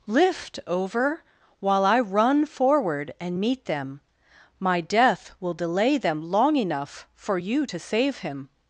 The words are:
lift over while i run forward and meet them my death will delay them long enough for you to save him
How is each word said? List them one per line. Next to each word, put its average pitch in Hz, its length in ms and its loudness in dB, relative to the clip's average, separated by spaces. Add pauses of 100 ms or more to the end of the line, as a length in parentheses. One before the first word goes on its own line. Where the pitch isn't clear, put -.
lift 311 580 0
over 233 580 -2 (360)
while 196 260 2
i 214 140 4
run 240 480 2
forward 208 720 0
and 180 200 -4
meet 247 280 -2
them 139 340 -6 (580)
my 180 220 0
death 208 520 2 (100)
will 175 120 -4
delay 185 440 0
them 165 340 -2
long 262 240 4
enough 160 580 -4
for 196 240 -4
you 226 300 -2
to 175 160 -6
save 254 380 -2
him 139 320 -8 (200)